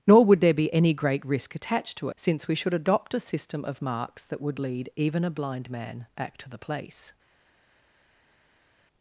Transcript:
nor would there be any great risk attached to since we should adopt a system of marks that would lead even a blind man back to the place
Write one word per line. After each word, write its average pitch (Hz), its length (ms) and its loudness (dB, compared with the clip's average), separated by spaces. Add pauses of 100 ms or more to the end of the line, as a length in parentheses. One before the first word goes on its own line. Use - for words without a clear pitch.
nor 220 180 10
would 196 160 8
there 170 120 6
be 156 200 0
any 165 200 4
great 143 320 -2
risk 135 300 -4
attached - 440 -6
to 139 160 -4
since - 320 -2
we 165 80 0
should 170 180 -2
adopt 180 420 0
a 247 40 -2
system - 460 -6
of 139 160 -8
marks 123 440 -6
that - 160 -10
would 143 180 -6
lead 127 380 -6
even 156 280 0
a 175 60 -4
blind 131 400 -8
man 117 440 -10
back 127 240 -8
to - 100 -16
the 123 100 -16
place - 540 -12 (1900)